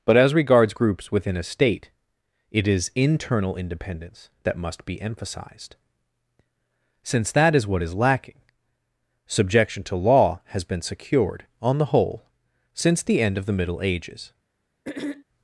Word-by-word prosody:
But 110 - +6
as 135 +3 +7
regards 125 -9 +5
groups 105 -4 -2
within 100 -2 -1
a 85 - -5
state, - - 0 0.6
it 110 -1 0
is 95 -3 +1
internal 130 -9 0
independence 90 -1 -11
that - - -2
must 85 0 -9
be 90 0 -9
emphasized, 110 +1 -10 1.3
since 110 -6 -1
that 150 +2 +5
is 130 -8 +3
what 95 -3 -2
is 85 +1 -6
lacking; 130 +5 0 0.9
subjection 100 0 +1
to 95 - -6
law 95 -2 +4
has 95 -3 -6
been 90 -2 -6
secured, - - -2 0.2
on 130 +4 +1
the 155 -4 0
whole, - - +1 0.5
since 170 0 +2
the 215 - +1
end 100 -3 0
of 95 - -6
the 105 - -2
Middle 90 -2 -3
Ages. 90 -3 -5
100 Hz, 145 wpm, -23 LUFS, 90-125 Hz, 1.3 s, as